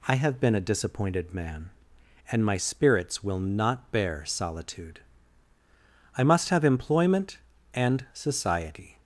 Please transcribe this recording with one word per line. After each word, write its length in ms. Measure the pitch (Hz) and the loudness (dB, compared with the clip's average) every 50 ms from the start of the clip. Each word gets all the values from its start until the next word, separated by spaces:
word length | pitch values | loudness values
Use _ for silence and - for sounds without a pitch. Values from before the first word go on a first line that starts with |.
| - | 2
I 80 | - 131 | 2 2
have 240 | 127 147 151 131 127 | 2 2 0 0 2
been 160 | - 120 110 | 2 4 4
a 60 | 101 | 2
disappointed 680 | 90 - 104 - - 98 - - 104 95 92 92 85 85 | 2 0 -2 0 -2 -6 -4 -2 -4 -2 -2 -4 -4 -4
man, 380 | 90 90 85 80 78 78 80 92 - _ _ _ - - - _ - - _ - | -8 -8 -8 -8 -8 -10 -12 -14 -16 _ _ _ -20 -20 -20 _ -20 -20 _ -2
and 120 | - 113 110 | 0 2 2
my 140 | 104 98 | 2 0
spirits 680 | 92 - - - - 151 143 120 92 87 - - - - | 0 -2 -6 -2 4 6 6 6 4 2 -2 -8 -6 -4
will 160 | 101 95 92 | -4 -2 -2
not 520 | 95 95 101 104 107 117 131 131 - - | -2 -2 0 2 0 0 0 -2 -8 -4
bear 320 | - 110 101 87 78 71 73 | -2 0 0 0 -4 -6 -6
solitude. 760 | - - - 98 85 82 80 82 - - - 85 82 78 - - - _ _ _ _ _ _ _ _ _ _ _ _ _ _ _ _ _ _ _ _ _ | -8 -6 -4 -4 -6 -6 -8 -10 -12 -12 -14 -14 -16 -16 -20 -20 -20 _ _ _ _ _ _ _ _ _ _ _ _ _ _ _ _ _ _ _ _ _
I 60 | - 127 | 0 4
must 260 | 147 165 170 - - | 4 4 4 2 0
have 160 | 185 170 151 | 0 2 4
employment 720 | 143 131 127 - - 151 165 175 180 190 196 190 - - - _ _ _ _ _ _ - | 4 2 2 0 0 2 2 4 2 2 0 -2 -6 -14 -20 _ _ _ _ _ _ -4
and 280 | 127 127 123 131 131 131 - | 0 0 2 0 0 -4 -10
society. 880 | _ - - 147 139 - - 98 85 85 82 78 76 - - - - _ _ | _ -6 -4 -4 -4 -2 -2 0 0 -2 -2 -8 -12 -16 -20 -20 -20 _ _